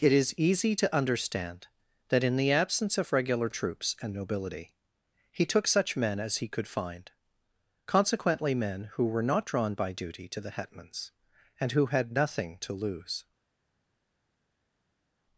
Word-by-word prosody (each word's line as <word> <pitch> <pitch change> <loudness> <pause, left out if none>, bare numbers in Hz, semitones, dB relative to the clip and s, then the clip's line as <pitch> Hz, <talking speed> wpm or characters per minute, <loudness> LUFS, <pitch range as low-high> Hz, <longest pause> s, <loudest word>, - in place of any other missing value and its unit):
It 145 -2 +6
is 135 -1 +5
easy 190 +6 +4
to 160 - +1
understand 105 -10 -1 0.4
that 130 -1 +3
in 125 +1 +2
the 135 +1 +3
absence 185 +7 +4
of 190 -5 -2
regular 125 -4 +1
troops - - -1
and 110 -4 -6
nobility 100 -2 -7 0.6
he 175 - +1
took 215 +5 +2
such 200 -8 +5
men 110 -5 0
as 105 0 +3
he 120 - -6
could 110 0 -6
find, 90 -2 -8 0.7
consequently 185 - +3
men 100 -5 -3
who 125 - 0
were 115 0 0
not 145 - +1
drawn 115 - -1
by 95 -2 -3
duty 90 -2 -10
to - - -6
the - - -10
hetmans - - -9 0.5
and 130 -3 -1
who 145 +1 +4
had 130 -3 -1
nothing 135 - -1
to - - -6
lose. 95 -4 -6
125 Hz, 150 wpm, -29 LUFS, 100-150 Hz, 0.7 s, It